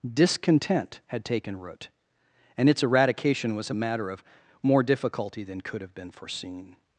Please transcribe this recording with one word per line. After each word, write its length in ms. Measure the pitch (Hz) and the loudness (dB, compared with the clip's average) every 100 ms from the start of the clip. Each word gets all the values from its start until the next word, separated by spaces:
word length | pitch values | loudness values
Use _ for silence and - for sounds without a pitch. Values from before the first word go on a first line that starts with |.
Discontent 960 | 127 117 175 - - 151 - 180 98 - _ | -4 4 4 4 4 4 4 -2 -2 -14 _
had 180 | 120 - | -10 -4
taken 340 | 117 104 95 | -4 -4 -12
root, 300 | 90 82 - _ _ _ _ _ _ - | -12 -16 -20 _ _ _ _ _ _ 2
and 140 | 135 | 4
its 120 | 147 | 4
eradication 720 | 131 131 131 117 147 139 117 | 4 4 4 2 0 0 -2
was 160 | 107 107 | -4 -4
a 40 | |
matter 360 | 107 113 113 98 | -4 -4 -4 -6
of 140 | 95 _ _ _ _ | -10 _ _ _ _
more 180 | 135 135 | 4 4
difficulty 640 | 123 135 120 - 104 - | 4 0 0 -4 -8 -8
than 160 | 98 95 | -10 -10
could 220 | - 107 | -8 -10
have 120 | 95 | -12
been 180 | 95 90 | -14 -16
foreseen. 640 | - 80 - 95 90 95 95 _ | -16 -14 -12 -12 -14 -16 -20 _